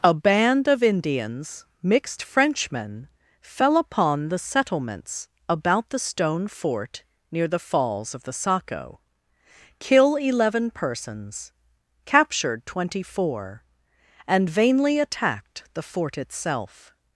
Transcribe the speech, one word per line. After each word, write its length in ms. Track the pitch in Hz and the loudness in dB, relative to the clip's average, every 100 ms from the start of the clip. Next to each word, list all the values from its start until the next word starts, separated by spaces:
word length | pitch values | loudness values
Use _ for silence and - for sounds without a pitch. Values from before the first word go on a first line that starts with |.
A 120 | 180 | 4
band 520 | 160 202 202 233 269 277 | 4 4 4 4 2 2
of 140 | 269 | 4
Indians 840 | 233 196 151 135 110 120 156 - _ _ | 4 2 0 -2 -2 -8 -12 -16 _ _
mixed 400 | 180 190 - - | 2 2 0 -12
Frenchmen 840 | - - 285 277 - 127 107 104 135 _ _ _ | -2 2 2 0 -6 -6 -8 -12 -16 _ _ _
fell 380 | - - 269 320 | -20 0 4 4
upon 520 | 320 - 165 147 151 | 0 0 2 2 -2
the 100 | 180 | -6
settlements 920 | - 269 - 165 120 101 - - - _ - | -2 -2 0 -4 -4 -8 -10 -12 -14 _ -4
about 440 | 165 175 196 226 | -2 2 0 0
the 80 | 262 | -6
stone 480 | - - 160 160 202 | -6 -2 -2 0 -6
fort 560 | - 160 117 107 - _ _ _ | -4 -4 -4 -6 -12 _ _ _
near 160 | 165 165 | -4 -2
the 120 | 170 | -2
Falls 560 | - 156 123 101 110 | -2 -2 0 -4 -8
of 80 | 123 | -10
the 100 | - | -10
Saco, 680 | - 196 185 - 78 62 - _ _ _ _ _ - - _ | -6 -2 -2 -4 -10 -10 -18 _ _ _ _ _ -20 -20 _
kill 380 | - 262 277 | 4 6 6
eleven 560 | 294 269 247 220 226 233 | 2 0 2 2 0 -4
persons, 800 | - 147 117 - 107 101 - - _ _ _ _ _ | -4 -6 -4 -10 -12 -12 -14 -16 _ _ _ _ _
captured 600 | - 277 302 - 139 117 | 4 4 4 0 -2 -4
twenty 380 | - 185 175 196 | -6 -6 -4 -6
four, 600 | 185 - 175 117 95 107 _ _ _ _ _ _ | -6 -4 -2 -4 -8 -14 _ _ _ _ _ _
and 240 | - 190 185 | 0 2 2
vainly 480 | 165 240 262 285 294 | 4 4 4 2 0
attacked 680 | 294 - 202 104 _ - - | -2 -2 -2 -2 _ -20 -12
the 80 | - | -12
fort 340 | - 185 156 - | -8 -4 -4 -6
itself. 760 | 135 - 175 131 98 - - _ _ | -10 -6 -4 -4 -6 -16 -20 _ _